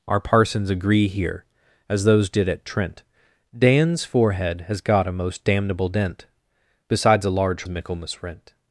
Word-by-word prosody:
Our 100 - +1
parsons 110 -1 +2
agree 100 +2 +2
here, 95 -4 -5 0.4
as 100 0 -1
those 105 -2 +5
did 100 -1 0
at - - -5
Trent, - - -5 0.5
Dan's 150 +7 +4
forehead 95 -8 0
has 100 +2 -6
got 100 -2 +2
a - - -4
most 90 0 -6
damnable 100 -2 0
dent, 95 -2 -4 0.7
Besides 110 -2 +4
a - - +1
large 95 -1 -1
Michaelmas 85 -2 -8
rent. - - -13
100 Hz, 150 wpm, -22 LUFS, 90-105 Hz, 0.7 s, those